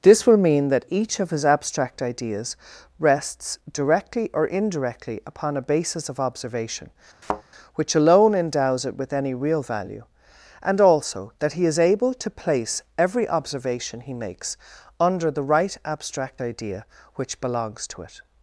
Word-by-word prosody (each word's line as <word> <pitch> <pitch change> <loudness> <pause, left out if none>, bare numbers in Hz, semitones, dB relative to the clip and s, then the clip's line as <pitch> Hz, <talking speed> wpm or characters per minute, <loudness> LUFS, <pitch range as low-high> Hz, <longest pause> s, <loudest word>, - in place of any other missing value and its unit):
This 210 +3 +10
will 235 -3 +9
mean 150 -7 +4
that 135 - +2
each 210 +4 -1
of 195 -3 -1
his 155 -3 -2
abstract 145 -3 +1
ideas 120 -2 -5 0.4
rests, - - +1
directly 165 - 0
or 155 - +2
indirectly, 145 - -3
upon 150 -1 -5
a 135 - -2
basis 155 +3 -1
of 140 - -10
observation, 125 -4 -5 0.9
which 155 0 0
alone 180 +8 +8
endows 140 -7 +1
it 130 - -6
with 135 0 -7
any 135 -2 -2
real 150 +4 0
value; 100 -8 -7 0.6
and 195 +1 0
also 145 - +4
that 150 -1 -1
he 175 +3 +1
is 160 0 +1
able 205 +9 +4
to 225 -3 -6
place 130 - -2 0.2
every 185 +7 +2
observation 125 -7 -4
he 130 +1 -11
makes 115 -3 -7 0.4
under 175 -2 +2
the 145 -1 -4
right 155 +7 +2
abstract 140 -3 -6
idea 115 -4 -7 0.3
which 135 -1 -6
belongs 120 -4 -4
to - - -13
it. - - -17
145 Hz, 155 wpm, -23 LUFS, 125-170 Hz, 0.9 s, This